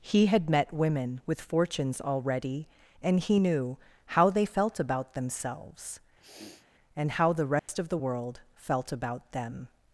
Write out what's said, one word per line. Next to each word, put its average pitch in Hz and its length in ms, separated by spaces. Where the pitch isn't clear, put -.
He 208 220
had 190 240
met 151 240
women 143 540
with 160 120
fortunes 160 600
already, 135 680
and 185 180
he 202 180
knew 151 420
how 175 240
they 208 160
felt 208 320
about 131 360
themselves, - 840
and 151 160
how 170 200
the 160 140
rest 147 320
of 170 120
the 175 80
world 123 460
felt - 380
about 123 400
them. 123 360